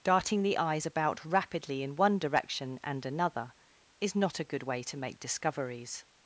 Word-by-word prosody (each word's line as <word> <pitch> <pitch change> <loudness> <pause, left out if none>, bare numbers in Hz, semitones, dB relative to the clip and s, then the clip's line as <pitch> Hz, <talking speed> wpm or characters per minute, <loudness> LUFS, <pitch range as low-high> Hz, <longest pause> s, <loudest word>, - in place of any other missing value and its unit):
Darting 185 +2 +5
the 200 0 +3
eyes 155 -1 +1
about 160 -1 0
rapidly 160 -5 0
in 140 +1 -5
one 200 +3 +6
direction 140 -5 0
and 135 -2 -4
another, 130 -5 -1 0.5
is 205 -2 0
not 195 -5 +2
a - - 0
good 140 -3 -5
way 125 -1 -2
to 125 +4 -6
make 130 -2 -7
discoveries. 125 -6 -3
150 Hz, 175 wpm, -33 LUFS, 135-185 Hz, 0.5 s, one